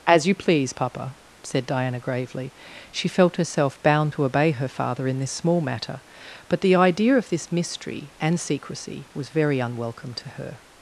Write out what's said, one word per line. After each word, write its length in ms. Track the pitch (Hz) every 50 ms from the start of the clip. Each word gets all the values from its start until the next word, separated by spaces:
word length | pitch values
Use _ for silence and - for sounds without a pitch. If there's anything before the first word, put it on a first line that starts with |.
| _
"As 180 | 170 170 165 139
you 80 | 185 196
please, 400 | - - - 175 147 135 123
papa," 420 | - - 135 123 - - 135 135 127 - - - - - -
said 220 | - - 135 120
Diana 340 | - 143 127 127 127 123 123
gravely. 540 | - 135 127 123 127 123 - 135 131 131 - - - - - - - -
She 160 | - - -
felt 300 | 175 - - 185 175 -
herself 460 | - 170 - - - 147 139 - -
bound 320 | - 156 147 151 151 151
to 140 | - - 143
obey 260 | 131 131 139 151 165
her 160 | 147 120 143
father 400 | 127 - - 127 123 123 139 131
in 100 | 131 131
this 140 | 131 135 131
small 280 | - - - 170 175 175
matter; 440 | 156 131 120 117 - - - 135 - - - - - - - - - -
but 120 | 180 175
the 140 | - 190 180
idea 420 | 180 185 185 175 202 214 240 277
of 120 | 247 - -
this 220 | 180 156 - -
mystery 640 | 170 170 170 - - - - - - - 147 143 - -
and 200 | 156 156 175 165
secrecy 680 | - - 151 139 - - 143 - - - - 139 143 - -
was 140 | 151 135 -
very 280 | - 160 151 147 143
unwelcome 560 | 131 123 120 120 117 117 117 117 - - 131 113
to 160 | - - 127
her. 300 | - - 135 131 - - - - - -